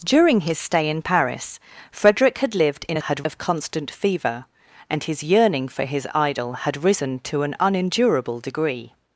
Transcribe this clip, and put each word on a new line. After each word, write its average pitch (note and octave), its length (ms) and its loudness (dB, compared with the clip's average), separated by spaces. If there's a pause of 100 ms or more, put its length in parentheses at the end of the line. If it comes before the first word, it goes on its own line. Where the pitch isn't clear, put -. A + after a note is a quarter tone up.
During D4 380 4
his D#3+ 160 -2
stay D#3 320 0
in D#3 140 -4
Paris, C3 560 -2 (320)
Frederick G#3+ 480 4
had A#3 160 -2
lived D3+ 340 0
in - 80 -2
a D#3 60 -2
had C#3+ 280 -4
of - 100 -4
constant D#3 540 -4
fever, B2+ 560 -2 (420)
and D#3 160 -2
his D#3+ 180 -4
yearning E3 460 4
for C3+ 160 -4
his C3+ 300 -4
idol C#3 400 -2
had C3+ 280 -4
risen C#3+ 380 0
to C#3+ 220 -4
an D3 180 -4
unendurable F3+ 800 0
degree. B2+ 540 -6 (220)